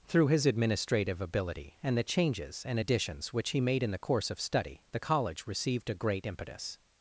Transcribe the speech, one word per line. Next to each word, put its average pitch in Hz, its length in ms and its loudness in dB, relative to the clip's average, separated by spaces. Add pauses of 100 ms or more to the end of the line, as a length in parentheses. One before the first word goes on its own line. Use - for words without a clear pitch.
Through 165 220 4
his 143 180 4
administrative 107 760 2
ability 87 640 -4
and 127 140 2
the 117 60 2
changes 131 640 0
and 123 140 0
additions 104 560 0
which 117 180 -2
he 139 100 2
made 127 220 2
in 110 80 0
the 92 80 -2
course 120 320 0
of - 100 -8
study, - 500 -2
the 120 80 -6
college 117 500 0
received 117 420 -2
a 110 60 -2
great 98 320 -2
impetus. - 520 -10 (220)